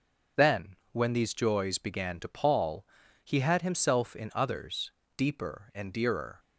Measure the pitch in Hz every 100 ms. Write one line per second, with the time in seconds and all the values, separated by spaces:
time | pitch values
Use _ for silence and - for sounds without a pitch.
0 | _ _ _ - 151 107 90 - _ 117
1 | 120 120 113 - 117 104 98 92 107 95
2 | 92 87 90 - 143 131 82 80 - -
3 | - _ - 143 135 180 175 180 - 123
4 | 117 - 110 - 131 85 - - - _
5 | _ - 135 - 82 - 101 101 98 113
6 | 120 92 60 - _